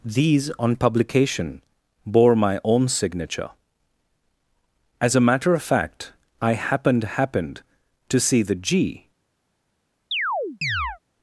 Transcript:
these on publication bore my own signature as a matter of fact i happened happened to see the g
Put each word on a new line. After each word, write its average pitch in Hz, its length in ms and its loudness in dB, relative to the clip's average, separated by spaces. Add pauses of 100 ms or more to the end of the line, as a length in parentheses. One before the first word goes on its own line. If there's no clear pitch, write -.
these 139 540 0
on 117 200 0
publication 117 840 0 (460)
bore 117 280 6
my 101 280 2
own 120 240 2
signature 87 640 -6 (1500)
as 123 120 0
a 131 60 4
matter 131 340 2
of 156 80 -2
fact - 520 -4 (280)
i 113 140 0
happened 123 480 0 (160)
happened 92 440 -4 (460)
to 131 120 2
see 120 220 0
the 101 120 -2
g 92 520 -4 (2250)